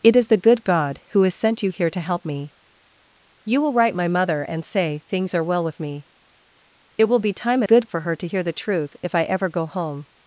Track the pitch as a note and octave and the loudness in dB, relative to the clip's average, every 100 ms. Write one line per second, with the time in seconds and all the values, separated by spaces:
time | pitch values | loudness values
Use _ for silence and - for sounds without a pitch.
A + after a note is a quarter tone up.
0 | A3+ A#3+ A3+ G#3 A3 A#3 - E3+ D3 C#3 | 6 6 4 4 4 4 2 0 0 -6
1 | _ G3+ F#3+ - A3 A3 G3 - E3+ F3+ | _ 2 2 2 -2 0 -4 -2 -2 -2
2 | E3 F3 D#3 C#3+ C#3+ _ _ _ _ _ | -4 -4 -4 -8 -10 _ _ _ _ _
3 | _ _ _ _ G#3+ C4 D4+ A#3+ A3+ F3+ | _ _ _ _ -2 0 2 2 2 0
4 | F3 F3 F#3 D3+ - D#3+ - G3+ E3 D3+ | 0 0 0 -2 -4 -8 -4 -2 -2 -4
5 | _ F#3 F#3 F3 E3 F3 E3 - D3+ D3 | _ -4 -2 -2 -2 -2 -2 -6 -8 -8
6 | - _ _ _ _ _ _ _ _ - | -14 _ _ _ _ _ _ _ _ 0
7 | A3 A#3+ G#3 F#3+ A#3 B3+ G#3+ A#3 A#3 E3 | 2 4 0 -2 0 0 4 4 4 -6
8 | D#3+ D#3+ F3 F#3+ E3+ D#3+ - F#3 D3 - | -4 -4 -4 -4 -4 -6 -4 -2 -4 -8
9 | F3 E3+ E3 F#3 F#3 E3 D#3+ F#3+ D#3+ C#3+ | -4 -2 0 -2 -2 -4 -4 -4 -6 -6
10 | D3 _ | -12 _